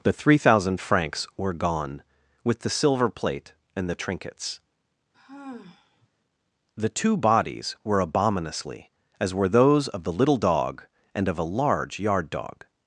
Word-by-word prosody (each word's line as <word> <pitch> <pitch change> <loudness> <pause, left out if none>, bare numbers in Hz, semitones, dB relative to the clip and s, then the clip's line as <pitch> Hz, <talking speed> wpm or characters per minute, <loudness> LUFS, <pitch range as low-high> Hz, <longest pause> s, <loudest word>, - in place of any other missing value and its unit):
The - - +3
three 150 0 +5
thousand 95 -8 +4
francs 90 -6 0
were 95 -1 -3
gone, 75 -4 -3 0.4
with 120 -1 -1
the - - -3
silver 135 -5 +3
plate 100 - -6 0.2
and 95 -2 -4
the 85 - -3
trinkets. - - -7 2.2
The 110 +1 -2
two 220 - +1
bodies 175 - +1
were 100 -2 +2
abominously, 90 -1 -2 0.3
as 95 -2 -2
were 95 -1 +1
those 140 +6 +5
of 85 - -10
the 90 - -3
little 135 - +3
dog 100 - 0 0.3
and 95 -1 -2
of 95 - -2
a 85 -1 -4
large - - -1
yard 95 -6 -1
dog. - - -9
95 Hz, 145 wpm, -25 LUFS, 90-120 Hz, 2.2 s, three